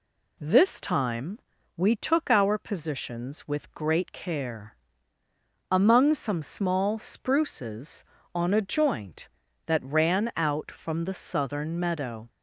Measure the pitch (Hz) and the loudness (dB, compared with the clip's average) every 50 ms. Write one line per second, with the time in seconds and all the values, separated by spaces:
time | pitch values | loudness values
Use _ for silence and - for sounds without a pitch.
0 | _ _ _ _ _ _ _ _ 147 151 180 254 381 - - - - - 180 147 | _ _ _ _ _ _ _ _ -4 4 6 6 6 6 0 -8 -4 0 0 2
1 | 131 123 117 117 127 170 202 - _ _ _ _ _ _ _ - 175 208 233 - | 2 0 -2 -2 -4 -6 -8 -10 _ _ _ _ _ _ _ 0 2 2 2 0
2 | - - 330 339 _ - 247 208 196 202 208 214 _ - 214 170 - 165 143 - | 0 0 0 0 _ 2 2 4 4 2 0 -2 _ -6 -6 -4 -2 -4 -4 -4
3 | - - 120 117 120 131 143 - - - 147 147 - - _ - 156 156 156 170 | -6 -8 -8 -6 -6 -6 -8 -10 -6 -4 -4 -4 -6 -10 _ -4 -2 0 0 0
4 | 180 - - - - 180 165 147 135 123 117 110 104 107 _ _ _ _ _ _ | -2 -4 -10 -12 -6 -4 -4 -4 -4 -4 -6 -10 -12 -14 _ _ _ _ _ _
5 | _ _ _ _ _ _ _ _ _ _ _ _ _ _ 185 185 196 214 226 247 | _ _ _ _ _ _ _ _ _ _ _ _ _ _ 4 6 6 8 8 8
6 | 269 294 311 - - - 190 165 156 - - - 196 185 185 185 196 202 220 214 | 6 6 2 2 0 -2 -2 -2 -2 -6 -4 -2 0 0 2 2 0 0 -2 -4
7 | - - - - _ - 262 294 311 - - - 127 113 107 110 143 - - - | -6 -10 -12 -6 _ 0 2 2 2 0 -4 -6 -6 -6 -6 -8 -8 -10 -12 -12
8 | - _ _ _ _ _ _ 175 170 175 196 220 202 - - 302 302 277 180 113 | -14 _ _ _ _ _ _ -2 0 2 2 0 0 0 0 2 2 2 2 -2
9 | 104 95 - - - _ _ _ _ _ _ _ _ - 165 160 - 135 143 156 | -6 -10 -12 -12 -14 _ _ _ _ _ _ _ _ -2 0 0 0 0 0 2
10 | 160 165 180 196 220 233 - - 165 151 147 156 - - - - - - 156 165 | 2 4 2 0 0 -2 -2 -2 0 0 0 -2 -4 -8 -18 -10 -6 -4 -2 -2
11 | 170 185 185 - - - - 156 139 127 147 143 151 160 165 170 175 175 170 143 | -2 -4 -4 -6 -8 -2 -2 -2 0 0 -2 -4 -4 -4 -2 -2 -2 -2 -2 -2
12 | 135 123 117 110 113 117 _ _ | -4 -6 -6 -10 -12 -16 _ _